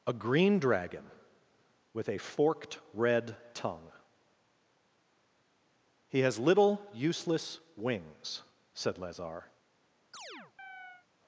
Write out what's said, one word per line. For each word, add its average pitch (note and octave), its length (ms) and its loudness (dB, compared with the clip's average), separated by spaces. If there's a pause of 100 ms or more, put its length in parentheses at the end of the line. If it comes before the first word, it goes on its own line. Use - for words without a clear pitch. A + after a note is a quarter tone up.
A B2 60 -2
green C#3+ 440 4
dragon, A2 480 0 (880)
with A2+ 160 -4
a G2+ 80 -4
forked - 640 0 (140)
red A#2 420 2 (180)
tongue..." E2 380 -8 (2250)
"He C3+ 140 2
has B2+ 180 2
little G3+ 520 6
useless D#3+ 680 -2 (160)
wings," G2+ 680 -6 (320)
said - 240 -4
Lazar. F2 540 -10 (1800)